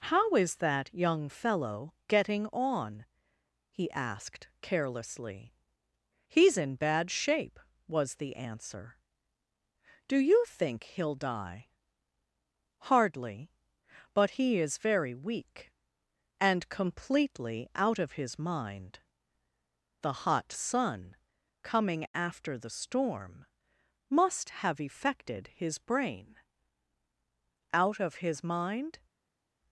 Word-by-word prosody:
"How 400 +6 +4
is 180 - +4
that 140 -5 0
young 165 -4 0
fellow 145 - -2
getting 210 0 +3
on?" 215 - -2 0.6
he - - -4
asked - - -6
carelessly. 120 - -4 0.7
"He's 365 +4 +8
in 135 -2 -1
bad 155 +5 +1
shape," 295 +8 +1 0.3
was 150 -6 0
the 140 -4 -8
answer. 115 -2 -11 1.1
"Do 275 - +3
you 390 - +7
think 145 - -3
he'll 155 -6 -4
die?" 115 - -7 1.1
"Hardly, 150 - +2 0.6
but 205 -1 +5
he 255 -6 +2
is 150 -4 0
very 190 - +2
weak 225 - -8 0.7
and 190 -3 +4
completely 180 - -1
out 215 +2 +3
of 165 -7 -2
his 140 -1 -6
mind. 110 - -6 1.0
The - - -4
hot - - +1
sun, 110 - -1 0.5
coming 180 -9 0
after 170 -4 -4
the 115 0 -12
storm, 260 - -3 0.6
must 360 +6 +3
have 165 -5 0
affected 250 - -4
his 165 -4 -5
brain." 115 - -3 1.4
"Out 190 +5 +4
of 180 -6 -2
his 165 -4 -3
mind 190 - -3
170 Hz, 100 wpm, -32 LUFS, -, 1.4 s, He's